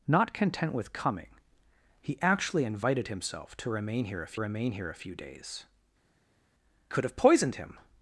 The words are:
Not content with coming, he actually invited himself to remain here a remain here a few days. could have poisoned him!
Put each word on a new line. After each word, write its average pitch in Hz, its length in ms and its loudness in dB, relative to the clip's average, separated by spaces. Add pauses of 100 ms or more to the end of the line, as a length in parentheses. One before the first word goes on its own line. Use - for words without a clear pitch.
Not 180 260 4
content 165 400 0
with 117 200 -4
coming, - 360 -2 (720)
he - 200 -6
actually 180 440 2
invited 113 420 0
himself - 500 -8
to - 120 -6
remain 110 360 -2
here 92 180 -4
a - 140 -10
remain 110 360 -2
here 90 180 -6
a - 140 -12
few 90 120 -10
days. - 500 -14 (1200)
could - 160 0
have 123 120 -4
poisoned 247 400 6
him! - 240 -14 (220)